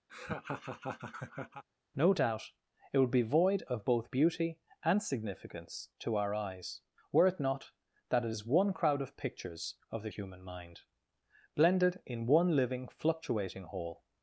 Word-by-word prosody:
No 170 Hz, +8 st, +6 dB
doubt, 115 Hz, -, 0 dB, 0.4 s
it 135 Hz, -, +3 dB
would 130 Hz, -2 st, +5 dB
be 125 Hz, -1 st, +5 dB
void 170 Hz, -, +4 dB
of 120 Hz, -5 st, -4 dB
both 120 Hz, 0 st, +1 dB
beauty 165 Hz, +4 st, +2 dB, 0.2 s
and 180 Hz, +6 st, +4 dB
significance 110 Hz, -, -6 dB
to 115 Hz, -, -1 dB
our 100 Hz, -1 st, +1 dB
eyes, 95 Hz, -4 st, -5 dB, 0.3 s
were 185 Hz, -, +7 dB
it 185 Hz, -1 st, 0 dB
not 135 Hz, -1 st, -2 dB, 0.4 s
that 120 Hz, -1 st, +3 dB
it 115 Hz, -, -1 dB
is 110 Hz, -1 st, -5 dB
one 180 Hz, +11 st, +4 dB
crowd 150 Hz, -6 st, +2 dB
of 135 Hz, 0 st, -7 dB
pictures 85 Hz, -, -6 dB
of 115 Hz, -1 st, -5 dB
the 110 Hz, -, -3 dB
human 95 Hz, -3 st, -8 dB
mind, 90 Hz, -2 st, -11 dB, 0.7 s
blended 180 Hz, +3 st, +5 dB
in 115 Hz, -2 st, -5 dB
one 165 Hz, +4 st, +6 dB
living 130 Hz, -1 st, +1 dB
fluctuating 110 Hz, -, -2 dB
whole. 85 Hz, -1 st, -7 dB
125 Hz, 145 wpm, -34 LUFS, 105-160 Hz, 0.7 s, were